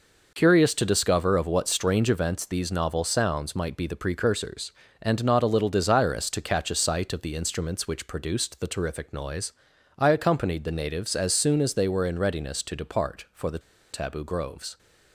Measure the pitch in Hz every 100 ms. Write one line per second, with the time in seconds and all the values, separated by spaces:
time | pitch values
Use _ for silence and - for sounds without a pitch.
0 | _ _ _ - 165 175 156 - 95 98
1 | - 90 90 95 82 87 - - 92 101
2 | 113 92 85 90 - 90 90 90 82 82
3 | 82 - 107 76 76 92 82 - 85 82
4 | 95 87 117 101 - - - _ - _
5 | 110 113 123 120 117 110 104 98 90 120
6 | 104 58 - - - 87 - 85 - 82
7 | 92 87 80 76 82 - 80 - - 80
8 | - 80 76 104 - - 90 - 82 -
9 | 73 76 69 80 - _ _ _ _ -
10 | 139 156 170 160 95 82 78 82 73 80
11 | 104 - 92 - 147 147 139 - 95 95
12 | 90 85 98 85 69 69 - 80 76 110
13 | 73 - - - 82 80 _ _ _ -
14 | 69 76 76 87 71 - - - _ _
15 | _